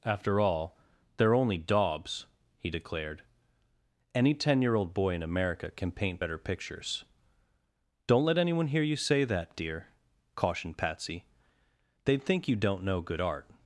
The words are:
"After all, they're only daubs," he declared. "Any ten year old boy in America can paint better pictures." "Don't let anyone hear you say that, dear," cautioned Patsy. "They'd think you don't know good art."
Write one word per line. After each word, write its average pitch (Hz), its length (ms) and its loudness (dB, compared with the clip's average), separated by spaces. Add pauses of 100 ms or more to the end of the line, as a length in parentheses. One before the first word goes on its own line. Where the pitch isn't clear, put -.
"After 104 360 0
all, 87 380 0 (400)
they're 113 180 6
only 123 220 2
daubs," 85 680 0 (320)
he - 120 -6
declared. 80 540 -6 (920)
"Any 127 180 4
ten 143 280 2
year 120 140 2
old 92 180 0
boy 95 200 2
in 85 100 -4
America 85 480 -2
can 90 200 -4
paint 92 300 -4
better 80 200 -6
pictures." - 680 -8 (1000)
"Don't 123 200 4
let 160 120 2
anyone 170 300 0
hear 151 160 0
you 151 120 0
say 143 280 2
that, 95 320 -2
dear," 80 320 -6 (480)
cautioned 85 420 -2
Patsy. - 480 -6 (800)
"They'd 139 180 2
think 185 240 0
you 131 80 2
don't 98 280 0
know 95 180 0
good 85 180 -4
art." 80 300 -2 (160)